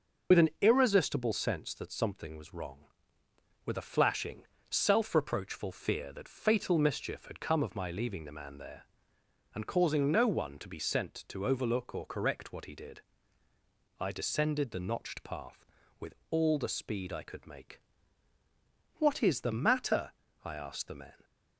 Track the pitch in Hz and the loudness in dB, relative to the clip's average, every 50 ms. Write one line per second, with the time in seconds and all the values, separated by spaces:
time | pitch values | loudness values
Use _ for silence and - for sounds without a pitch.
0 | _ _ _ _ _ _ 185 170 160 156 - _ - 214 240 269 262 220 196 190 | _ _ _ _ _ _ 8 10 10 8 4 _ 6 6 8 8 6 6 6 4
1 | 151 - - 135 117 117 104 - - 123 95 80 - - - - 90 - - - | 4 4 -2 0 0 0 -2 0 0 0 0 0 -4 -10 -8 -8 -8 -10 -2 0
2 | 117 104 95 - - 78 78 78 76 - - 85 80 69 67 71 73 _ _ _ | 0 0 0 -4 -8 -8 -8 -10 -12 -10 -8 -8 -8 -8 -8 -14 -20 _ _ _
3 | _ _ _ _ _ _ _ _ _ _ _ _ _ - 107 95 - - - 151 | _ _ _ _ _ _ _ _ _ _ _ _ _ -4 -4 -4 -6 -2 2 4
4 | 143 113 - - - 85 67 - - _ _ _ _ _ - - - - 196 226 | 4 4 4 -2 -6 -8 -8 -10 -18 _ _ _ _ _ -4 0 4 4 4 4
5 | - - - 151 - - - 104 98 - - - - 95 - - - - 98 76 | 2 2 2 2 2 2 -4 -4 -4 -6 -8 -6 -6 -6 -6 -2 -2 0 0 0
6 | 71 69 71 71 - - - - - 214 226 214 - - 175 156 147 147 135 - | -2 -8 -10 -12 -14 -14 -18 0 2 2 2 2 2 2 2 4 4 2 2 0
7 | - - - - - - - - - - 160 156 131 101 - 107 92 87 85 95 | -6 -8 -8 -8 -10 -14 -12 -10 -2 0 2 2 0 0 -2 -4 -4 -2 -2 -4
8 | 117 120 98 85 78 73 76 76 73 71 71 71 67 67 67 67 - _ _ _ | -4 -4 -4 -6 -8 -8 -10 -10 -10 -12 -12 -10 -12 -12 -12 -14 -18 _ _ _
9 | _ _ _ _ _ _ _ _ _ _ - 110 107 - - 180 180 156 147 147 | _ _ _ _ _ _ _ _ _ _ -8 -8 -8 -2 2 2 4 4 4 2
10 | 139 143 160 214 247 233 160 110 80 71 69 71 - 90 - 76 - - - 127 | 2 2 2 2 2 2 2 0 -2 -4 -8 -12 -12 -12 -10 -6 -6 -2 -2 -2
11 | 101 85 _ - - - - 95 95 113 135 120 127 117 117 127 - - - 92 | -2 -2 _ -16 -16 -10 -6 -2 0 0 0 0 0 0 0 -2 -2 -6 -8 -8
12 | 78 _ - 104 101 131 - - - - - 87 - - 76 71 76 71 67 - | -8 _ -6 -2 -2 -2 -2 -4 -10 -10 -10 -10 -10 -10 -12 -12 -12 -12 -12 -16
13 | _ _ _ _ _ _ _ _ _ _ _ _ _ _ _ _ _ _ _ _ | _ _ _ _ _ _ _ _ _ _ _ _ _ _ _ _ _ _ _ _
14 | 92 98 101 - - - - - 151 151 151 147 143 120 - 92 90 95 117 - | -6 -6 -4 -4 -6 -2 0 0 2 2 0 0 -2 -4 -4 -4 -2 -2 -4 -4
15 | - - - - _ - 90 78 65 - - _ - _ _ _ _ _ _ _ | -4 -10 -12 -12 _ -8 -8 -8 -8 -12 -16 _ -20 _ _ _ _ _ _ _
16 | - 82 - _ _ _ 165 165 160 156 156 143 127 113 - - - - 107 98 | -12 -12 -12 _ _ _ 0 2 2 2 2 2 0 -4 -4 -6 -6 -4 -4 -4
17 | 92 85 90 78 78 - - 73 - - 73 67 67 _ - - _ _ _ _ | -4 -4 -6 -8 -8 -10 -12 -12 -12 -12 -14 -14 -14 _ -20 -20 _ _ _ _
18 | _ _ _ _ _ _ _ _ _ _ _ _ _ _ _ _ _ _ _ _ | _ _ _ _ _ _ _ _ _ _ _ _ _ _ _ _ _ _ _ _
19 | 302 294 - - 247 190 143 - - 120 113 113 143 208 254 262 - - - 110 | 2 2 4 6 2 4 2 2 -2 -2 -2 2 2 2 2 0 0 0 0 0
20 | 76 - _ _ _ _ _ _ _ 82 76 76 73 71 - - - - 80 69 | 0 -6 _ _ _ _ _ _ _ -8 -8 -6 -8 -8 -8 -10 -10 -10 -10 -12
21 | 67 69 - _ - _ _ _ _ _ _ | -12 -16 -18 _ -20 _ _ _ _ _ _